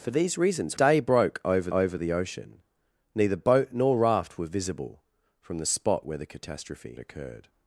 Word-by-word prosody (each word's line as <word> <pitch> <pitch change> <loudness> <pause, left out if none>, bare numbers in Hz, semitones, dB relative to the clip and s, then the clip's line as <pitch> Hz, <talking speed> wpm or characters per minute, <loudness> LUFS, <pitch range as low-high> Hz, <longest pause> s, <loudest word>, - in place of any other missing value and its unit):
For - - -7
these 170 +3 0
reasons, 180 -1 -1
day 145 +2 +5
broke 125 -4 +2
over 95 -1 0
over 95 -1 +1
the 85 -1 -4
ocean, 90 +1 -6 0.5
neither 105 -2 +1
boat 130 +2 +3
nor 130 +1 +2
raft 110 -6 +1
were 85 -2 -6
visible 95 +2 -7 0.4
from 85 - -10
the 80 - -7
spot - - 0
where 80 - -8
the 75 +1 -12
catastrophe - - -14
occurred. - - -15
100 Hz, 170 wpm, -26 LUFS, 90-130 Hz, 0.5 s, day